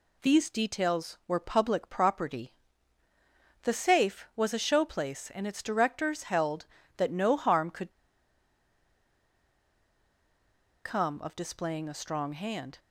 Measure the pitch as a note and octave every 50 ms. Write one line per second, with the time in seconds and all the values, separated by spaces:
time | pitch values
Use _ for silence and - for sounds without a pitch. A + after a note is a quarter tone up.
0 | _ _ _ _ - C4+ C#4+ D#4 D4+ - - A3+ A3 G#3+ - - F#3 F3 F3 E3
1 | E3 - - _ _ - F3 E3+ - - - A3+ A3 A#3+ G#3+ E3 - _ - -
2 | F#3 F#3 G3 - F3+ C#3+ C#3 A#2+ A#2 - _ _ _ _ _ _ _ _ _ _
3 | _ _ _ _ _ _ _ _ _ _ _ _ - A#3+ A3+ - - F4+ F#4 E4
4 | A3 F#3+ - - - _ _ - A3 G#3+ - A3 - - D4 D4+ D#4 D4+ - -
5 | D3 C3+ C#3 - - - - F#3+ G3 G#3 G3 - - - G#3+ A3 A#3 B3+ B3+ -
6 | D#4 D#4 D4+ - - - G3 E3 D#3 D3+ D3+ E3+ - _ - - _ _ _ -
7 | F#3 - F3 F3+ F#3+ A3 C#4 C#4+ - A#3+ F3+ D#3+ D#3+ E3+ - - F#3 - _ _
8 | _ _ _ _ _ _ _ _ _ _ _ _ _ _ _ _ _ _ _ _
9 | _ _ _ _ _ _ _ _ _ _ _ _ _ _ _ _ _ _ _ _
10 | _ _ _ _ _ _ _ _ _ _ _ _ _ _ _ _ _ - - G#3
11 | F3+ D#3 D3 D3 - D#3 - - E3+ - - - F3 E3 D#3+ D#3 D#3 D3+ D3 -
12 | - - D#3+ D3+ C#3+ C#3+ D3 D3 G3 A3 A3 F3 B2+ C3 C#3 - _ _